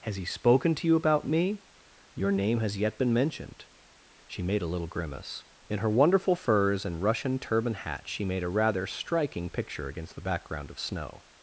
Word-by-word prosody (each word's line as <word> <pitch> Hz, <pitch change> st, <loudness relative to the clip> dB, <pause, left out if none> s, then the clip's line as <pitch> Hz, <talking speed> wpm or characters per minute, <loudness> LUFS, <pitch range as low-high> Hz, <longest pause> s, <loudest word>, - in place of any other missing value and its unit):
"Has 110 Hz, -3 st, -5 dB
he 95 Hz, -2 st, -6 dB
spoken 130 Hz, -, +4 dB
to 160 Hz, -, -3 dB
you 165 Hz, -, +7 dB
about 155 Hz, -2 st, +3 dB
me?" 185 Hz, +6 st, +1 dB, 0.5 s
"Your 100 Hz, +1 st, 0 dB
name 100 Hz, +4 st, +2 dB
has 105 Hz, -2 st, -2 dB
yet 105 Hz, +2 st, -1 dB
been 125 Hz, -3 st, +2 dB
mentioned." 135 Hz, +5 st, -1 dB, 0.6 s
She -, -, -8 dB
made 100 Hz, +3 st, 0 dB
a 85 Hz, -, -2 dB
little 85 Hz, 0 st, -3 dB
grimace. 80 Hz, -4 st, -7 dB, 0.2 s
In 105 Hz, -, -2 dB
her 110 Hz, +1 st, +1 dB
wonderful 180 Hz, -, +5 dB
furs 100 Hz, -, +2 dB
and 85 Hz, +1 st, -5 dB
Russian 125 Hz, +5 st, +1 dB
turban 115 Hz, -1 st, 0 dB
hat -, -, -7 dB
she 105 Hz, -, -3 dB
made 95 Hz, -1 st, -2 dB
a 90 Hz, -, -2 dB
rather 105 Hz, -1 st, +1 dB
striking 130 Hz, -, -2 dB
picture 75 Hz, -, -5 dB
against 80 Hz, +4 st, -10 dB
the -, -, -11 dB
background -, -, -5 dB
of -, -, -15 dB
snow. -, -, -6 dB
110 Hz, 195 wpm, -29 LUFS, 95-135 Hz, 0.6 s, you